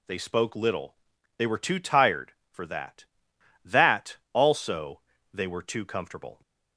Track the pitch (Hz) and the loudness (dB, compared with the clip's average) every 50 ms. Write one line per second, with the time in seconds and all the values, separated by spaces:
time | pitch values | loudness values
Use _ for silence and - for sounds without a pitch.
0 | _ - 92 87 - - - 117 113 110 - 107 110 113 98 76 69 69 _ _ | _ -8 -10 -8 -8 -2 0 0 0 0 -2 -2 -2 0 0 -2 -8 -10 _ _
1 | _ _ _ _ _ _ _ - 117 110 110 - - - 180 185 175 - - 139 | _ _ _ _ _ _ _ -4 -2 -2 -2 -4 -4 -4 -4 -4 -4 2 6 6
2 | 131 113 85 71 64 _ _ _ _ _ _ - 90 80 85 78 67 - _ - | 6 6 4 0 -8 _ _ _ _ _ _ -12 -10 -8 -8 -10 -10 -12 _ -20
3 | - _ _ _ _ _ _ _ _ _ _ _ _ 92 101 131 165 151 113 101 | -20 _ _ _ _ _ _ _ _ _ _ _ _ 2 4 6 6 6 4 0
4 | _ - - _ _ _ - 117 139 151 147 - - - 92 80 76 69 - _ | _ -14 -20 _ _ _ 2 4 4 4 4 0 -2 -4 -4 -4 -4 -8 -12 _
5 | _ _ _ _ _ _ - 98 95 92 87 90 - - - 117 101 - - 98 | _ _ _ _ _ _ -8 -6 -6 -4 -6 -8 -8 -8 -8 -8 -8 -6 -8 -8
6 | 87 - - 80 - 58 53 _ _ _ _ _ _ _ _ | -8 -8 -14 -14 -14 -16 -16 _ _ _ _ _ _ _ _